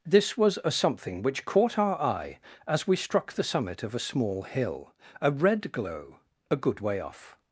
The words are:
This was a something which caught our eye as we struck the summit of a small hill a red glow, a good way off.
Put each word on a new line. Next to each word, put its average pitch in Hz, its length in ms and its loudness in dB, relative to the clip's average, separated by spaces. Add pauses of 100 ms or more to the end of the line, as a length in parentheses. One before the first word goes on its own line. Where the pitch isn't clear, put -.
This 202 340 4
was 208 260 4
a 156 80 2
something 98 500 0
which 135 240 -2
caught 226 320 2
our 196 220 0
eye 92 400 -2 (280)
as 156 200 0
we 185 80 4
struck - 380 -2
the 226 100 -2
summit 110 400 -2
of 110 140 -6
a 117 40 -2
small 98 440 -2
hill 85 500 -6 (280)
a 143 100 4
red 190 400 0
glow, 82 460 -8 (320)
a 151 60 2
good 127 240 -2
way 101 200 -2
off. - 380 -12 (140)